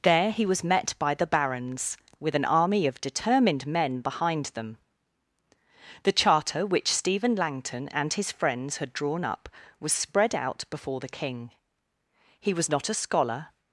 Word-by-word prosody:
There 175 +3 +6
he 220 -1 0
was 185 -2 +1
met 185 +2 +2
by 145 - +1
the 170 +4 -1
barons, 130 -5 -1 0.2
with 155 0 -2
an 145 -2 +1
army 175 +2 +4
of 135 0 -5
determined 180 - +2
men 145 -5 -1
behind 160 +2 -2
them. 110 0 -9 1.3
The 195 - +5
charter 155 -1 +4
which 190 - +2
Stephen 205 +6 +2
Langton 140 - -4
and 150 +1 -1
his 205 -1 -2
friends 135 +2 -2
had 140 -5 -7
drawn 150 +4 -2
up - - -6 0.3
was 155 0 -2
spread 210 +7 +3
out - - -3
before 140 -4 -7
the 135 0 -10
king. 125 -6 -8 0.9
He 205 -1 0
was 170 -3 0
not 145 +5 0
a - - 0
scholar - - -1
155 Hz, 160 wpm, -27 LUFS, 135-185 Hz, 1.3 s, There